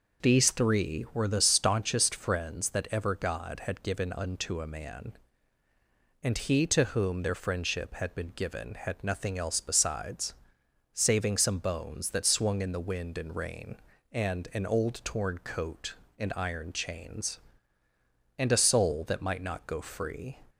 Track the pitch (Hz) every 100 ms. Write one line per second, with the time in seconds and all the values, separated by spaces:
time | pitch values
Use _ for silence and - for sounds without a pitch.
0 | _ _ 123 127 - - 113 107 92 78
1 | 123 117 104 101 - - 95 110 - 120
2 | - - - 87 82 82 - 104 - 110
3 | 101 95 90 85 85 - - 92 - 92
4 | 90 - 92 90 - 85 78 78 78 -
5 | 120 - _ _ _ _ _ _ _ _
6 | _ _ 131 113 - 139 165 - 131 120
7 | 95 90 90 90 - 90 85 - - -
8 | 92 - 87 - 90 - 57 107 - 92
9 | 98 95 104 92 82 - - - - 65
10 | - - - - - _ _ _ _ -
11 | - 110 104 101 - 92 92 82 78 76
12 | - - - - 107 101 95 90 90 92
13 | 85 85 80 85 85 80 - - - _
14 | _ 120 101 90 90 110 95 113 113 117
15 | - 113 98 90 - - 82 - - -
16 | - - 101 95 90 85 80 - - 85
17 | 85 - - - - _ _ _ _ _
18 | _ _ _ - 127 113 - 120 92 78
19 | 82 95 92 90 92 82 - 78 - -
20 | 78 - 127 - -